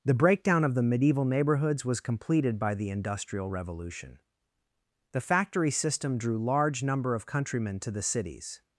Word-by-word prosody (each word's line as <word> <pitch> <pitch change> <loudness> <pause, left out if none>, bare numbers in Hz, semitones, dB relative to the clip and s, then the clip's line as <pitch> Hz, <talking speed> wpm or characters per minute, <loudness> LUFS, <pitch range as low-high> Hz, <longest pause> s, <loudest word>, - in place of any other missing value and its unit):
The 140 - +3
breakdown 175 - +5
of 145 -4 +2
the 125 - +1
medieval 135 +4 +3
neighborhoods 145 +1 +1
was 125 -3 -1
completed 125 +1 0
by 105 0 -1
the 105 0 -5
Industrial 100 -1 -5
Revolution. 85 -7 -9 0.9
The 130 - -2
factory 180 +2 +1
system 140 -2 0
drew 115 -1 -2
large 140 +2 +1
number 135 -2 0
of 110 - -6
countrymen 120 -9 -3
to 115 - -6
the 105 -1 -6
cities. 90 - -4
125 Hz, 155 wpm, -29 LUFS, 105-145 Hz, 0.9 s, breakdown